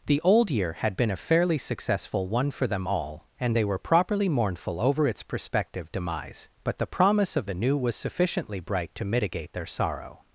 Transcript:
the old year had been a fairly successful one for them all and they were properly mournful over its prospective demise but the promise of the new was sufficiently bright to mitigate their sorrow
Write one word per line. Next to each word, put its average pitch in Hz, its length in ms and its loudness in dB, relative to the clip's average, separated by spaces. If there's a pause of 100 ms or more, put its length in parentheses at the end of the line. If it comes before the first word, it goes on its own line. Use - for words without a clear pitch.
the 143 140 4
old 214 280 6
year 98 240 2
had 104 240 -2
been 113 140 2
a 95 40 0
fairly 165 440 2
successful - 680 -2
one 120 220 0
for 135 160 -2
them 95 220 -2
all 80 400 -4 (120)
and 120 160 0
they 113 100 4
were 98 120 0
properly 190 520 2
mournful 98 520 0
over 135 260 2
its 110 160 -2
prospective - 680 -4
demise 85 580 -4 (140)
but - 160 -4
the - 80 -2
promise 202 480 2
of 101 140 -2
the 95 80 -4
new 123 220 0
was 123 200 0
sufficiently 131 640 -2
bright 90 340 -2
to - 120 -6
mitigate 98 500 -2
their 85 120 -4
sorrow - 560 -4 (120)